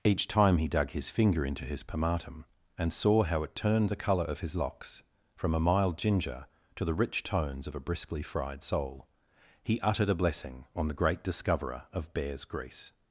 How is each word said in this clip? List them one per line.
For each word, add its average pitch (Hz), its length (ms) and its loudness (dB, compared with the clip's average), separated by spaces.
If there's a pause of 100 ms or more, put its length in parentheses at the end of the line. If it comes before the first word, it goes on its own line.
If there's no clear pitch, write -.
Each 104 240 4
time 98 300 6
he 78 100 2
dug 73 240 0
his 73 180 -4
finger 90 360 2
into 69 200 -4
his 71 180 -6
pomatum, 82 640 -4 (320)
and 85 140 0
saw 107 320 4
how 80 200 0
it 76 120 -8
turned 107 360 2
the 98 80 0
colour 92 260 0
of 76 160 -4
his 85 160 -4
locks - 480 -6 (320)
from 80 180 0
a 82 60 2
mild 90 380 2
ginger 80 500 0 (300)
to 90 80 -2
the 80 80 0
rich 107 300 0
tones 71 440 -2
of 73 80 -8
a 71 60 -6
briskly 80 420 -6
fried 69 400 -6
sole, 69 460 -4 (560)
he 113 180 0
uttered 104 280 2
a 98 60 2
blessing 71 500 -2 (100)
on 80 120 0
the 76 60 -2
great 76 300 0
discoverer 73 680 -2
of 82 220 -6
bear's 71 320 -4
grease. - 480 -10 (180)